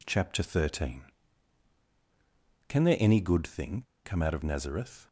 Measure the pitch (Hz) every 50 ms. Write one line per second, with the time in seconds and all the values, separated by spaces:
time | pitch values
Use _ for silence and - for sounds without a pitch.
0 | - - - 104 90 - - 98 92 - - 92 78 73 - - 76 65 60 65
1 | - - _ _ _ _ _ _ _ _ _ _ _ _ _ _ _ _ _ _
2 | _ _ _ _ _ _ _ _ _ _ _ _ _ _ - 139 160 175 160 -
3 | 107 107 110 107 90 90 87 85 76 - - - 71 - 90 117 127 _ _ _
4 | _ - 98 87 80 78 78 76 78 78 73 71 69 69 69 92 123 - - -
5 | - _